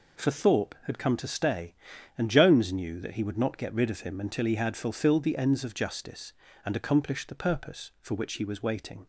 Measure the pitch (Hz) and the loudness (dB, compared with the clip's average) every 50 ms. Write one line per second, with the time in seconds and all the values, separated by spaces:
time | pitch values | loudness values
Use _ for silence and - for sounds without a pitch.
0 | _ _ _ - - 147 139 - - 208 165 107 98 - - - - - 127 - | _ _ _ -2 -2 -2 -2 4 4 4 4 4 2 -2 -8 -12 -8 -8 -8 -2
1 | - 135 123 117 - 107 - - - 151 117 87 85 85 _ _ - - - - | 0 0 0 0 -2 -8 -4 0 0 0 0 -2 -6 -10 _ _ -20 -20 -20 -20
2 | - - _ - 117 107 104 139 170 190 165 120 104 90 92 95 90 82 82 90 | -20 -14 _ -4 -2 6 8 8 10 10 8 8 6 2 -2 -4 -4 -6 -6 -8
3 | - - 92 110 107 101 85 107 123 - - - - 104 107 110 123 110 101 - | -10 -8 -4 -4 -4 -2 0 0 -2 -2 -2 -6 -10 -4 0 0 0 0 0 -6
4 | - 87 95 95 101 101 - - 120 113 110 104 117 113 113 - - 117 107 - | -6 -8 -6 -6 -6 -4 -2 -2 0 0 0 0 -2 -4 -4 -4 -6 -6 -4 2
5 | - 151 151 160 143 160 147 - 131 135 139 113 135 117 - - 110 - - - | 2 4 4 4 0 -2 -2 0 2 2 2 2 0 -8 -4 -4 -4 -4 -4 -10
6 | - - - - - - _ _ - - - - _ 104 101 - - - 143 147 | -12 -14 -14 -14 -16 -18 _ _ -20 -20 -20 -10 _ -6 -6 -4 -2 2 2 2
7 | 139 - 135 - - - 135 - - 180 170 143 - - - - - - _ _ | 2 0 -6 -6 -6 -12 -12 -4 -2 -2 -2 -2 -6 -12 -14 -14 -14 -16 _ _
8 | _ - 117 95 - - - - 110 98 104 98 - 113 110 104 - - - 101 | _ -6 -4 -4 -4 -6 -4 -6 -4 -4 -4 -4 -2 -4 -4 -4 -6 -12 -14 -14
9 | 92 | -14